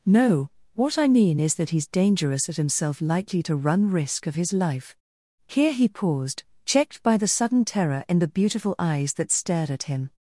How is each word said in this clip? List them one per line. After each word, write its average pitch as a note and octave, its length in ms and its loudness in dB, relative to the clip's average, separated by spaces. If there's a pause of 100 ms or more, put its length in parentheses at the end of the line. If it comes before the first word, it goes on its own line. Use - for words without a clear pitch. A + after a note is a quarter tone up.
No, G3 440 4 (260)
what C#4+ 220 -2
I D4+ 100 2
mean G#3 320 4
is D#3 160 0
that D#3+ 160 -4
he's D#3 160 -2
dangerous E3+ 600 0
at D#3+ 100 -8
himself D3 440 -2
likely E3+ 420 -2
to D#3+ 120 -2
run E3 360 2
risk D#3+ 360 -4
of D3 80 -6
his E3+ 180 -2
life" E3 420 -4 (520)
Here D4+ 260 0
he B3 160 2
paused, C#3 540 -4 (220)
checked - 380 0
by A3 140 4
the G3+ 100 0
sudden A#3+ 380 2
terror D3 420 -2
in F3 120 2
the E3+ 80 2
beautiful G3+ 500 0
eyes D3 380 -2
that D#3+ 160 -4
stared E3 400 -2
at C3+ 120 -6
him. C3+ 280 -6 (200)